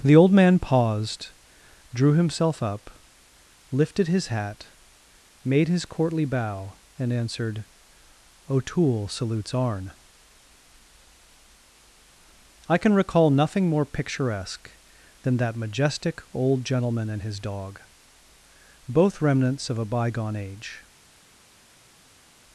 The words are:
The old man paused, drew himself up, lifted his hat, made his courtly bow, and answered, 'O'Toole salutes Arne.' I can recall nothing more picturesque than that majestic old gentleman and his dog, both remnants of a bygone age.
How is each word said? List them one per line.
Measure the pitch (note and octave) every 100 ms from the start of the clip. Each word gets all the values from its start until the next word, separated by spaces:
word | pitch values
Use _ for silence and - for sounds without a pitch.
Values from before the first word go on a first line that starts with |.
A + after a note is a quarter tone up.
The | C3+
old | D3+ F#3
man | G3 F#3 F3+
paused, | - C3 A#2 G#2+ A2 - - - _ - - - -
drew | A#2+ C#3+
himself | D3+ E3+ - E3 -
up, | A2 G#2 - - _ _ _ _ _ _ _
lifted | B2+ D#3 - E3+
his | F#3 -
hat, | A2+ G#2 G#2+ - - _ _ _ _ _ _
made | B2+ C#3 D#3+
his | F3
courtly | - - D#3+ D#3+
bow, | D3 C3 A2 G2 G2 - _ -
and | B2+
answered, | A#2+ A#2 - A2+ G#2+ - _ _ _ - _ _ _ -
'O'Toole | C3+ - - D#3 A2+ G2+
salutes | - A#2 A2+ -
Arne.' | B2+ B2+ G2 F#2+ - - _ _ _ _ _ _ - _ _ _ _ _ _ _ _ _ _ _ _ _ _ - - - _ -
I | F3
can | A3
recall | G3+ F#3 E3+ D#3
nothing | C#3 D3+ G3+ F3+
more | D3+
picturesque | D3 - - - C3 G2+ F#2+ - - - _ - - _
than | C3+ B2
that | A#2 A#2
majestic | A2+ G#2 C#3+ - E3+ - -
old | - C3 C3+
gentleman | A#2+ B2+ A#2+ A#2 A2
and | G#2+
his | G#2+ G2+
dog, | G#2 G2 F#2+ G2 - _ _ _ _ _ _ _ - _ -
both | B2+ G3 -
remnants | D3 C3+ B2+ C3+ -
of | A2+
a |
bygone | A2 A#2+ A#2 A#2 G#2+ G#2+
age. | G2 G2 - - - _ _ _ _ _ _ _ _ _ _ _ _ _ _ _ _